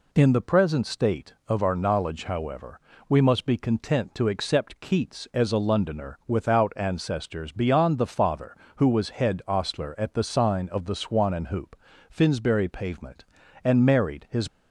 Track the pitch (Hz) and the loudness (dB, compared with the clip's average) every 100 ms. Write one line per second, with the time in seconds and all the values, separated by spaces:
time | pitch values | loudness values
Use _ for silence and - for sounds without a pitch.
0 | _ - 135 123 - 180 190 151 110 - | _ 4 6 4 4 2 4 0 -4 0
1 | 113 78 - _ - 113 98 90 98 104 | 0 0 -8 _ -4 0 0 2 2 0
2 | 87 82 - 87 78 69 64 - _ - | -2 -6 -6 -6 -6 -10 -14 -20 _ -20
3 | _ 139 131 123 - 120 - 113 - 143 | _ 4 4 2 0 -2 -2 -4 -2 -4
4 | 95 - 113 98 - 143 - - - 185 | -4 -2 -2 -2 0 -2 -2 -18 -2 -2
5 | - - - 127 113 107 104 107 82 76 | -2 -10 -8 -2 0 0 2 0 0 -6
6 | 69 - - 113 117 113 107 - 98 90 | -12 -14 -2 -2 2 2 2 -2 -4 -4
7 | - 85 - 85 80 90 120 139 170 139 | -6 -6 -6 -10 -10 -2 2 2 2 0
8 | 113 - 92 76 - - - - 135 113 | -2 0 0 0 -12 -20 -20 0 2 2
9 | 101 - 120 92 - 98 92 - 73 76 | -2 -2 -2 -2 -2 -2 -2 -8 -10 -6
10 | 107 - - - 117 95 90 98 87 98 | -4 -4 -2 0 0 0 -4 -6 -6 -8
11 | - 110 101 87 82 95 - - _ - | -2 0 0 -2 -4 -6 -8 -20 _ -20
12 | _ - 160 131 120 110 92 - 95 80 | _ 0 0 2 0 0 -2 -4 -8 -8
13 | 67 - - _ - - 127 127 127 135 | -14 -18 -20 _ -20 -4 2 4 6 4
14 | 87 73 - 117 98 _ _ | 2 -6 -6 -4 -4 _ _